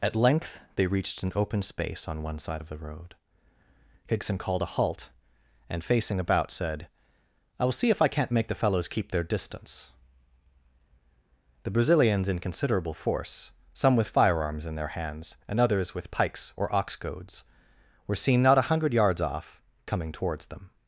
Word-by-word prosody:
At - - 0
length 125 +8 +3 0.2
they 95 - +3
reached 95 0 -1
an 95 - -2
open 105 0 0
space 100 - -1
on 80 -1 -6
one 80 -1 -6
side 80 0 -5
of 80 - -14
the 75 - -9
road. 75 +3 -13 0.9
Higson 95 -3 0
called 95 0 -2
a - - -3
halt, - - -1 0.6
and 85 -1 -5
facing 110 -5 +2
about 90 - +1
said 80 -1 -4 0.7
"I - - +2
will 130 0 +2
see 245 - +3
if 215 - +3
I 160 - +8
can't 145 -3 -1
make 115 -2 +2
the - - -5
fellows 95 -6 +2
keep 105 -1 -5
their 85 -2 -1
distance." - - -5 1.7
The - - -3
Brazilians 115 - +4
in 90 -2 -1
considerable 90 - -1
force, - - -3 0.2
some 130 -2 +5
with 110 -1 0
firearms 75 -4 +3
in 80 -1 -6
their 75 -1 -5
hands 80 0 -4
and 105 - -1
others 105 -7 +3
with - - -9
pikes - - -1
or - - -3
ox - - 0
goads, - - -8 0.6
were 105 -1 +4
seen 125 -2 +6
not 130 +1 +8
a 130 -1 +4
hundred 160 -3 +2
yards 105 -7 +4
off, 80 -6 -5 0.2
coming 80 -3 -4
towards - - -4
them. 95 -1 -16
95 Hz, 175 wpm, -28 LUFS, 80-120 Hz, 1.7 s, I